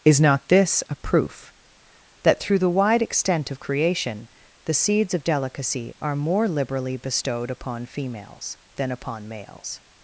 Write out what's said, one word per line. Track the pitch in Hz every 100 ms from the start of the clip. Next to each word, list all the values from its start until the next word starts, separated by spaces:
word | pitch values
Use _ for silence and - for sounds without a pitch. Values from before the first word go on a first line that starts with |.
Is | 156 143
not | 151 139 -
this | 185 190 - -
a |
proof, | 143 - 170 - - - _ _ _ _ - _ _
that, | 170 -
through | - 196
the | 180
wide | 175 202 233
extent | 226 - - 165 143
of | 135
creation, | - 139 165 180 123 104 113 - - _
the | -
seeds | 156 - 208 208
of | 175
delicacy | 156 147 131 - 131 127 117 -
are | 147 143
more | 151 190 220
liberally | 151 127 135 131 127
bestowed | 135 - - 120 120
upon | 127 135 117 120
females | - 131 113 101 120 - - _ -
than | 131
upon | 123 - 113 107
males? | 110 98 - - - _ _